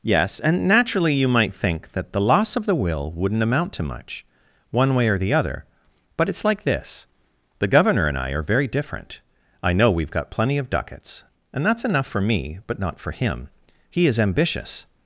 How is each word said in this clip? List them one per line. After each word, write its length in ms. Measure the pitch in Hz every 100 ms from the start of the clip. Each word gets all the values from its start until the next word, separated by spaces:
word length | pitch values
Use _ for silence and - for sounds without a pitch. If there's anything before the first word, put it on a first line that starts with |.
"Yes; 360 | 104 87 90 -
and 280 | 135 180 180
naturally 460 | 220 247 190 165
you 140 | 143 131
might 260 | 123 107
think 380 | - 98 80 -
that 200 | 95 -
the 100 | 98
loss 340 | 101 160 220
of 100 | -
the 100 | 214
will 360 | 170 90 78 73
wouldn't 320 | 82 98 110
amount 280 | 113 131 175
to 100 | -
much, 420 | 76 60 - - _ _ _ _ _
one 240 | 117 135
way 120 | 127 117
or 100 | 98
the 160 | 95
other; 320 | 151 87 - - _ _ _ _ -
but 100 | 165
it's 160 | 170
like 200 | 214 208
this: 420 | - 95 - - - _ _ _ _ _
the 80 | 101
governor 400 | 139 208 139 78
and 100 | 67
I 140 | 65
are 100 | 73
very 260 | 76 117 135
different; 540 | 139 - - - - _ _ _ _
I 120 | 90
know 180 | 90 117
we've 180 | 82 76
got 220 | 82 71
plenty 260 | - 117 143
of 140 | 127
ducats, 540 | 67 - - - - - _ _
and 100 | 123
that's 220 | 175 233
enough 220 | 240 151 135
for 120 | -
me, 380 | 117 104 67 90
but 140 | - -
not 200 | 92 -
for 120 | 85
him; 380 | - 120 62 64 _ _ _ _
he 160 | 170 170
is 120 | 110
ambitious. 680 | 104 90 165 - - - - _